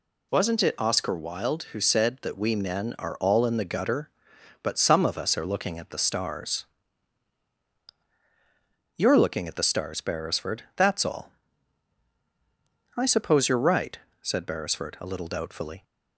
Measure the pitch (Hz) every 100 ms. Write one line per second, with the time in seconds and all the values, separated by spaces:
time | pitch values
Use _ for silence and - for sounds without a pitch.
0 | _ _ _ 139 214 226 170 - 110 113
1 | - 87 78 87 113 160 - 107 - 113
2 | 113 127 92 95 110 107 95 92 110 -
3 | 85 - 92 110 120 113 92 87 95 127
4 | 151 _ _ - - - 107 - - 165
5 | 143 87 76 - 85 98 98 82 82 -
6 | - 98 90 73 - - - _ _ _
7 | _ _ _ _ _ _ _ _ - _
8 | _ _ _ _ _ _ _ _ _ -
9 | 208 277 98 107 85 85 87 - 78 78
10 | - 82 80 - 95 113 - - 196 -
11 | - - - _ _ _ _ _ _ _
12 | _ _ _ _ _ _ _ _ _ -
13 | 254 - - 151 123 123 143 165 76 -
14 | _ _ - 92 85 80 78 - 76 -
15 | 92 92 85 82 82 - 78 85 _ _
16 | _